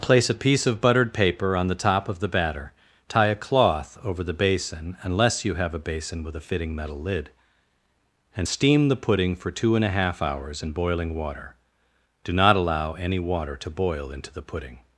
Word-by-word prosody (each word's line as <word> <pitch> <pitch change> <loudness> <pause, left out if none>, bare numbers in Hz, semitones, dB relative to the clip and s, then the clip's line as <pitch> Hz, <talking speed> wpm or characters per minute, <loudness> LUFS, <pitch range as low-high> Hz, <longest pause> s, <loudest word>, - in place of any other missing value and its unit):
Place 125 -2 +5
a - - -2
piece 135 0 +3
of 115 -4 0
buttered 125 -1 +5
paper 95 -2 +1
on 90 0 0
the 90 0 -3
top 100 0 +2
of 95 -5 -6
the 105 - -1
batter, 80 -6 -2 0.3
tie 110 -2 +4
a 105 - +1
cloth 105 - +2
over 90 -1 -4
the 90 0 -5
basin 90 -1 -1
unless 115 +6 +2
you 100 - 0
have 85 -1 -3
a 80 -1 -9
basin 80 0 -6
with 80 +1 -11
a 80 - -9
fitting 80 0 -5
metal 75 -1 -8
lid, 95 +5 -5 1.1
and - - -3
steam 145 +1 +4
the 135 - 0
pudding 95 -4 +2
for 90 0 -7
two 115 +5 +1
and 110 -1 +3
a 105 - +1
half 90 -2 -1
hours 70 0 -5
in 80 - -6
boiling 85 -1 -3
water. 75 -3 -8 0.7
Do - - -6
not 100 +4 +7
allow 80 -4 -1
any 90 +2 -3
water 85 -5 -4
to - - -10
boil 80 -6 -4
into 70 - -12
the - - -11
pudding. - - -11
90 Hz, 205 wpm, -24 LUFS, 80-105 Hz, 1.1 s, not